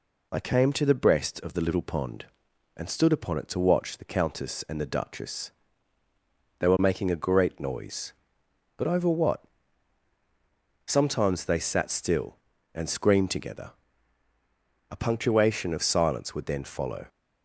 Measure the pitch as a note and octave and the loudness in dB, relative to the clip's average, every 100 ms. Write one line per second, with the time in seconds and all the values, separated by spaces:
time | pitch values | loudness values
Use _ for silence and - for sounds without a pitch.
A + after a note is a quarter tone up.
0 | _ _ _ E2+ - B2+ C3+ C#3 C#3 C3 | _ _ _ -8 0 2 2 2 2 4
1 | G#2+ D#2 - - D#2+ F2+ E2 E2+ - D#2+ | 6 4 0 -8 -6 -2 0 0 -2 -4
2 | B1+ G#1+ - _ _ _ _ - E2 - | -4 -8 -16 _ _ _ _ -12 -10 0
3 | D#3+ D#3 - D#2 - F2+ F2+ D#2+ - - | 2 2 -2 -4 -4 0 4 4 2 -14
4 | - G2 D#2+ - C2+ - - D#2 D2 C#2+ | -4 0 0 -2 -8 -8 -8 -6 -4 -4
5 | - - G#1 - - _ _ _ _ _ | -6 -10 -10 -10 -12 _ _ _ _ _
6 | _ _ _ _ _ _ F2+ F#2 F#2+ F#2+ | _ _ _ _ _ _ 2 4 4 2
7 | F#2+ E2+ F2+ F#2+ F#2 - C#2 A#1+ G1+ - | -2 -2 2 2 2 -2 -6 -6 -10 -12
8 | - _ _ _ _ _ _ - D3 F3 | -14 _ _ _ _ _ _ -4 -2 2
9 | F3 E3 D3+ - _ _ _ _ _ _ | 2 2 2 0 _ _ _ _ _ _
10 | _ _ _ _ _ _ _ _ - C#3 | _ _ _ _ _ _ _ _ -2 0
11 | C#3+ B2+ G2+ F#2 - E2+ - F2+ - - | 2 2 2 0 0 -2 0 -2 -2 -6
12 | - D#2+ G1+ - _ _ _ E2 D#2+ - | -2 -2 -2 -14 _ _ _ -8 -6 0
13 | G#2 G2 F#2+ - - - - _ _ _ | 4 4 2 -4 -8 -12 -16 _ _ _
14 | _ _ _ _ _ _ _ _ _ - | _ _ _ _ _ _ _ _ _ -4
15 | A#2+ A2+ - A2 G#2+ G#2+ F2+ E2 - F2+ | -2 0 2 4 4 2 -4 -2 0 2
16 | E2 A#1+ - - C#2+ C#2+ C#2 - C2+ G1+ | 2 0 -6 -8 -4 -6 -6 -6 -6 -6
17 | - _ _ _ | -12 _ _ _